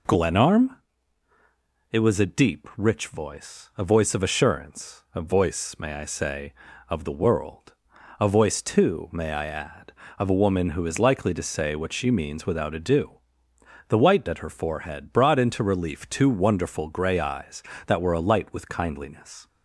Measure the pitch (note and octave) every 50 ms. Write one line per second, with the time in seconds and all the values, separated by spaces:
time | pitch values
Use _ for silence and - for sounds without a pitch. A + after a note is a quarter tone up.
0 | _ - A2 F2 E2 E2 E2 F#2+ B2 E3 G3+ A3+ B3+ C4 - _ _ _ _ _
1 | _ _ _ _ _ _ _ _ _ _ _ _ _ _ _ _ _ _ - A2+
2 | A2 A2+ G2+ G2 G#2 F2 - - C#3+ G#2+ D2+ - - - - - G2 A2+ G#2+ -
3 | - - - E2 D#2 C#2+ D2 D2 - - - - - _ _ - G2 F2 A2 A2+
4 | G2+ - - G#2 F2+ - - - C#3+ A#2+ E2 C#2 C#2 - - - - - - -
5 | _ _ _ - E2 E2 F#2 G2 F#2+ D#2+ - - - - - - D#2+ D2+ D2 D2
6 | D2+ - - - - C#2+ C#2 C#2+ C#2+ C#2+ _ _ - - - - - _ E2+ D#2
7 | D#2+ D#2+ C#2+ D2 - A#2 G#2 C#2 C#2 D2 - _ _ - _ _ _ _ _ -
8 | - - - - G#2+ G2+ F#2+ G#2+ A2 F#2+ - - - - - G3+ G3 B2+ E2+ D#2
9 | D#2+ D#2 - E2 D#2+ D#2 D2+ D2+ D2+ D2+ D2+ D2+ D2 - - - - - _ _
10 | - - - - G#2 G2 F#2+ F#2 G2+ G2+ F#2+ F2+ F2 F2+ D2+ F#2 E2+ E2 D#2+ E2+
11 | A2 C3 C3+ - - F#2+ E2+ E2 E2 - - - D#2 D2 D2+ D2+ D#2+ D#2+ - -
12 | - B2 B2+ F2+ D#2 D2 D2 D#2 - G2 E2+ E2 D2+ D2+ D#2 D#2+ D#2+ - C3+ C#3+
13 | G#2 - - _ _ _ _ _ _ _ _ _ _ - - - _ _ A2+ A2
14 | C3 F3 G3+ F3+ - E2+ E2 - - D#2 - - - D#2+ D#2 D2+ - E2 D2 C#2+
15 | C#2+ - _ A#2 B2+ D3 D#3 C3 B2 A#2+ - - A#2 G2 F#2+ F2+ E2+ D#2 C#2+ -
16 | - - - - C3+ C#3 B2 F2+ F#2 A2 G#2+ F2+ F2+ - - - D#2 D#2 D#2+ F2
17 | F#2 F#2 F#2 F2 D2+ C#2+ C#2 C#2 - - - - - - - - - - G#2+ E2+
18 | F2 F2+ E2+ E2 E2 G2 A2+ G2+ - - - F2+ - - - - F2 E2 C#2+ C#2+
19 | C#2 C#2 D2+ - - - - - - _ _ _